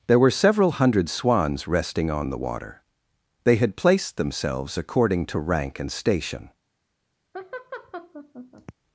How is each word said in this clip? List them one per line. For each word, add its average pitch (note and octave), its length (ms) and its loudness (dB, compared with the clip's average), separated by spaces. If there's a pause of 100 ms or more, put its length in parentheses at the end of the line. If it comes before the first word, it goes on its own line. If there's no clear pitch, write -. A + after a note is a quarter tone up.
There A#2+ 120 6
were B2+ 120 6
several G3 400 4
hundred G#2+ 380 2
swans E2 580 0
resting D#2+ 420 0
on D2 220 -4
the C2 60 -6
water. A#1 460 -10 (640)
They A#2+ 140 4
had A2 180 0
placed - 420 0
themselves C#2 600 -4
according F#2 500 0
to - 120 -4
rank D2+ 380 -2
and C#2 140 -8
station. D2+ 580 -4 (2500)